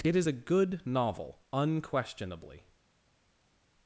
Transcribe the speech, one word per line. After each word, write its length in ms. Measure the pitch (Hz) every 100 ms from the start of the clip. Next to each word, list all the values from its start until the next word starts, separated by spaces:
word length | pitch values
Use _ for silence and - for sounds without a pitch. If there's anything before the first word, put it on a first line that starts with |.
It 120 | 156
is 120 | 180 160
a 60 |
good 500 | 123 - 180 190 180 127
novel 580 | 127 117 92 73 - _
unquestionably. 1160 | 131 151 160 - 139 117 - 95 85 78 73 - _ _ _ _ _ _ _ _ _ _ _